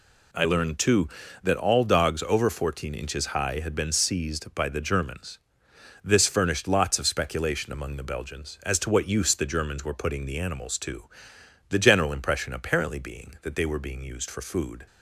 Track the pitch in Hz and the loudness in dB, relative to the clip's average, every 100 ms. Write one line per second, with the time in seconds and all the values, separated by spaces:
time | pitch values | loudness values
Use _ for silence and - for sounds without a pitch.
0 | _ _ _ - 82 85 80 76 - 117 | _ _ _ 0 2 4 2 0 2 4
1 | 87 - - - 92 85 95 120 117 90 | 2 -6 -18 -4 0 0 4 4 6 4
2 | 82 78 - 110 117 - 82 - 78 65 | 4 0 2 4 4 2 -2 -2 -8 -6
3 | - 73 69 73 69 69 80 76 78 78 | -6 -4 -2 -2 -2 -4 -4 -4 0 0
4 | - 92 80 76 - - 73 76 73 95 | 2 0 -2 -6 -8 -4 -2 -2 0 0
5 | 73 62 - - _ _ _ - - - | 0 -8 -16 -20 _ _ _ -20 -20 -14
6 | 95 101 - 104 90 76 - 98 90 - | 4 6 6 4 2 0 2 2 2 2
7 | 73 - 78 80 80 71 - 71 69 71 | 0 -2 -4 -2 -2 -2 -6 -8 -8 -8
8 | 65 64 64 67 73 - - 98 - 104 | -6 -6 -8 -14 -16 -10 -2 -2 4 4
9 | 85 107 90 - 76 82 76 71 71 71 | 4 2 2 0 0 0 -2 -4 -6 -4
10 | 85 71 67 69 90 69 62 - - 60 | -4 -4 -4 -4 -4 -6 -6 -6 -6 -10
11 | - - - - - _ _ 101 117 101 | -14 -20 -20 -20 -20 _ _ 4 8 8
12 | 73 71 76 71 - 64 - 170 - 76 | 4 0 -2 -2 -2 -8 0 0 0 -4
13 | 60 60 - - - 71 80 76 69 65 | -8 -12 -16 -12 -8 -2 -2 -2 -6 -8
14 | 67 62 - - - 92 64 58 - _ | -10 -10 -10 -10 -6 -4 -4 -8 -18 _